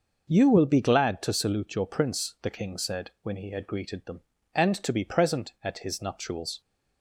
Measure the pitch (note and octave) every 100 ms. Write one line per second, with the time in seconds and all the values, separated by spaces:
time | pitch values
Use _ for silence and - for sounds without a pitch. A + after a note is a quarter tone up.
0 | _ _ - E3+ C#4 G#3 C#3+ C#3+ B2 A#2+
1 | C3 G2 - - A2 G#2 - A2 F#2+ -
2 | C#3+ G2+ - _ G#2+ - G2 F2+ - F#2
3 | F2 _ G#2+ G2 G2+ G2 G2 G2 F2+ F#2
4 | - F#2 _ _ _ - F3+ G3 - A2+
5 | F#2+ - E3+ D3 A2 _ F#2+ - G2 -
6 | G2 - - E2+ E2 - _ _ _ _